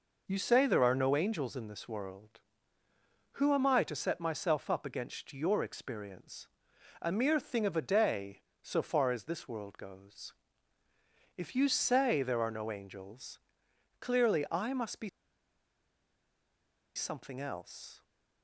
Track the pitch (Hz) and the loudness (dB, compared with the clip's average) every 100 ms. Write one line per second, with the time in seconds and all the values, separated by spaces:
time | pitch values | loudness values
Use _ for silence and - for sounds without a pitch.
0 | _ _ - 190 - 240 277 170 123 131 | _ _ -4 -4 4 6 6 6 6 4
1 | 135 143 196 196 127 127 110 107 - 107 | 4 4 0 -2 -4 -6 -8 -10 -8 -6
2 | 95 98 107 - _ _ _ _ _ _ | -6 -10 -18 -20 _ _ _ _ _ _
3 | _ _ _ - 285 277 269 254 170 147 | _ _ _ 0 2 4 4 4 2 -2
4 | - 175 165 151 185 151 - 160 131 131 | -4 -2 -2 -2 2 0 2 -2 -2 -6
5 | 120 - - 135 160 196 113 - - 110 | -6 -8 -12 -2 0 0 0 -6 -8 -6
6 | 104 95 - - - _ _ _ - - | -8 -12 -16 -18 -18 _ _ _ -20 -6
7 | 165 196 269 311 - 240 208 160 127 202 | -4 0 2 2 0 0 2 0 2 4
8 | 202 107 98 - _ _ - 170 - 156 | 4 0 -4 -12 _ _ -4 -2 0 2
9 | 127 123 - 170 - 110 101 - 98 95 | 2 0 -4 -8 -6 -8 -8 -10 -14 -14
10 | 98 - - _ _ _ _ _ _ _ | -18 -18 -18 _ _ _ _ _ _ _
11 | _ _ _ - 175 247 277 - - 254 | _ _ _ -10 -4 2 2 2 4 4
12 | 269 156 127 120 113 110 110 101 98 98 | 4 2 2 2 0 -2 -4 -4 -8 -12
13 | 95 123 - - _ _ _ _ _ _ | -12 -14 -16 -18 _ _ _ _ _ _
14 | - 247 233 170 147 175 226 269 226 - | 0 4 4 4 2 -2 -2 -2 -4 -6
15 | 214 _ _ _ _ _ _ _ _ _ | -10 _ _ _ _ _ _ _ _ _
16 | _ _ _ _ _ _ _ _ _ - | _ _ _ _ _ _ _ _ _ -10
17 | - 147 - 127 139 90 - - - - | -6 -8 -6 -6 -4 -6 -8 -16 -18 -20
18 | _ _ _ _ | _ _ _ _